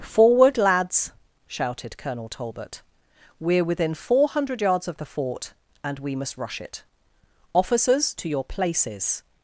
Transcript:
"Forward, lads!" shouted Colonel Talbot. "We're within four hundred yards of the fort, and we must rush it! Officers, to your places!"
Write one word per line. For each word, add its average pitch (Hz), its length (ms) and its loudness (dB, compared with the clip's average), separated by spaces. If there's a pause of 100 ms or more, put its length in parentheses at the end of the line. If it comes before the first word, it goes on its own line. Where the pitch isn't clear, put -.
"Forward, 247 560 6
lads!" 185 540 2 (360)
shouted 123 500 -6
Colonel 120 300 -8
Talbot. 113 540 -12 (580)
"We're 175 240 2
within 165 300 0
four 269 340 4
hundred 269 340 -4
yards 185 260 0
of 165 100 -8
the 147 80 -8
fort, - 480 -8 (300)
and 143 160 -6
we 139 160 -6
must 131 220 -8
rush 120 220 -8
it! - 240 -14 (720)
Officers, 240 600 2
to - 160 -10
your 135 140 -2
places!" 127 800 -4 (200)